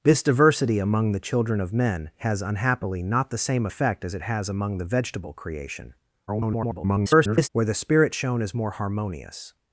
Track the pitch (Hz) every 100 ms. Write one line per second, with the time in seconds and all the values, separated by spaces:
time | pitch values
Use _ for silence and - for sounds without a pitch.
0 | 143 156 151 127 151 147 123 104 98 107
1 | 110 98 - 123 113 107 90 110 123 87
2 | 76 _ 113 101 98 101 131 127 98 92
3 | 90 120 135 113 - 127 101 - 131 98
4 | 90 92 92 110 101 98 101 95 87 123
5 | 123 104 82 - 87 78 69 - 58 -
6 | _ _ - 107 110 113 117 - 98 101
7 | 101 160 104 113 151 113 110 107 - 156
8 | 151 - 131 120 104 117 107 - 101 104
9 | 104 78 58 - - _ _